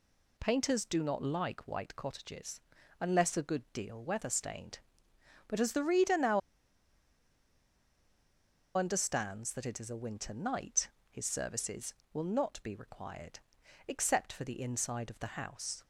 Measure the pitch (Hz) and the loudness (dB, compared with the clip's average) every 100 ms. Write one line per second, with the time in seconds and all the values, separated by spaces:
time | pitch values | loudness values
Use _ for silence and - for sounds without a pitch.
0 | _ _ _ _ - 254 254 247 - 165 | _ _ _ _ 2 4 4 0 2 0
1 | 151 143 139 165 156 107 - 104 92 - | 2 0 0 0 -2 -4 -4 -4 -4 -8
2 | 139 - - - - - _ - - - | -8 -8 -12 -10 -10 -12 _ -20 -20 -6
3 | 175 180 170 170 143 151 - - 104 113 | 4 6 6 2 0 -2 -2 -6 -6 -6
4 | 131 214 127 - - 104 90 - _ _ | -4 -2 0 -2 -2 -8 -12 -16 _ _
5 | _ _ - - - 208 233 294 294 359 | _ _ -20 -20 -4 0 2 2 4 6
6 | 370 359 254 208 - _ _ _ _ _ | 6 6 6 4 2 _ _ _ _ _
7 | _ _ _ _ _ _ _ _ _ _ | _ _ _ _ _ _ _ _ _ _
8 | _ _ _ _ _ _ _ 185 180 190 | _ _ _ _ _ _ _ 0 2 2
9 | - 131 104 101 117 - 123 107 113 117 | 2 2 0 -4 -6 -4 -4 -4 -6 -4
10 | 117 104 - 107 214 262 - - - _ | -4 -6 -6 -4 -2 -2 2 0 0 _
11 | _ - - - 62 117 - 113 - - | _ -6 -4 -2 -2 -2 -4 -6 -8 -12
12 | _ 151 170 233 277 - 113 101 - - | _ -4 0 2 0 -2 -8 -8 -12 -10
13 | 95 92 - - _ _ - - - 269 | -10 -8 -12 -16 _ _ -20 -14 -10 -2
14 | - - - - 123 123 123 120 - 120 | 2 2 0 -8 -6 -4 -4 -2 -2 -2
15 | 117 107 117 - 104 - - - | -4 -6 -8 -6 -8 -8 -8 -8